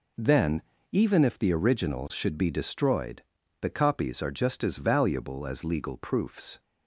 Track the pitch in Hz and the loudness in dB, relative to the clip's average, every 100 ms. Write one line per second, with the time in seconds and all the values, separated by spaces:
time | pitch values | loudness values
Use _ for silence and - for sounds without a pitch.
0 | _ - 113 147 78 78 _ _ _ 185 | _ -2 4 4 4 2 _ _ _ 2
1 | 214 190 131 - 98 82 104 123 82 64 | 4 6 4 2 0 4 2 2 0 -4
2 | 71 - 101 78 90 76 - - 143 101 | -6 -4 -4 0 -2 0 -6 -2 0 0
3 | 60 60 _ _ _ _ 92 - 147 143 | -4 -12 _ _ _ _ -6 0 0 0
4 | 65 - 73 69 123 - 95 71 71 139 | -4 -4 -6 -2 -4 -2 -4 -2 0 2
5 | 117 65 62 67 69 67 82 82 67 64 | 0 -2 -6 -8 -6 -6 -4 -4 -4 -10
6 | - 123 67 - - - _ _ | -4 -4 -4 -10 -16 -16 _ _